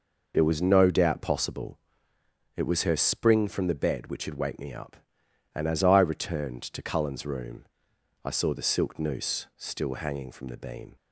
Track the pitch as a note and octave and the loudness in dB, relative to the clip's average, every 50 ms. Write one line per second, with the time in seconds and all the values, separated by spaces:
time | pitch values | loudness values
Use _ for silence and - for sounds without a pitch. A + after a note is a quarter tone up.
0 | _ _ _ _ _ _ - E2 D#2+ D#2 E2 D2+ F2 F#2 G2 F#2+ F#2+ F#2 E2 F#2 | _ _ _ _ _ _ 2 2 4 4 2 2 4 6 8 8 8 6 6 4
1 | F2 E2 D2 - - - D2 - - - C2 - A1+ G#1+ - _ _ _ _ _ | 4 4 2 -2 0 -2 0 0 0 -6 -6 -8 -10 -10 -12 _ _ _ _ _
2 | _ _ _ _ _ _ _ _ _ _ _ - D#2 B1+ F2 - - E2+ D#2+ D2 | _ _ _ _ _ _ _ _ _ _ _ -4 -2 0 0 0 2 0 0 2
3 | - - - _ - A2+ A2 A2 G#2+ G2 - - F#2 F2+ E2 C#2 - F2 D2 B1 | 0 -2 -2 _ 4 4 6 6 2 -2 -2 -2 0 0 0 0 0 -2 -2 -2
4 | A1+ - - - - - D2 C#2+ C#2+ C#2 - - C#2+ C#2+ A#1+ A1 G#1 - - - | -6 -8 -8 -6 -6 -8 -6 -4 -4 -4 -4 -8 -10 -10 -10 -10 -12 -14 -18 -20
5 | _ _ _ _ _ _ _ _ _ _ _ - D#2 D#2+ D#2+ D#2 F#2 F#2 F#2+ G2 | _ _ _ _ _ _ _ _ _ _ _ -4 -2 -2 0 4 6 8 8 8
6 | F#2+ D#2 D#2 - - - E2+ D2+ D2 C2+ A#1+ B1 - - - - - - - E2 | 6 6 0 -4 -4 -4 -4 -4 -4 -4 -6 -10 -12 -10 -12 -10 -8 -4 -2 -2
7 | D2+ C#2+ C#2 B1+ - D2 C#2 C2 A#1+ A#1 A1+ A1 - _ _ _ _ _ _ _ | -2 -2 -4 -6 -6 -6 -6 -4 -6 -8 -12 -14 -16 _ _ _ _ _ _ _
8 | _ _ _ _ _ C#2 - - - D#2+ C#2+ - - - - - E2 - - - | _ _ _ _ _ -6 -4 -2 0 -2 -2 -2 -4 -2 0 0 0 0 -2 -4
9 | D#2 D#2 C2+ A1+ - - - - - _ _ _ - - - - D#2 C#2 C2 C2 | -2 -2 -2 -4 -4 -6 -6 -8 -8 _ _ _ -12 -12 -6 -4 -4 -4 -4 -4
10 | E2 D2 C#2+ C#2+ C2+ B1 - - C2 B1+ A#1+ G#1+ - A#1+ A#1 A#1 A1 G#1 A1+ _ | -4 -6 -6 -6 -8 -10 -12 -12 -10 -10 -10 -10 -10 -10 -10 -10 -12 -16 -20 _
11 | _ _ | _ _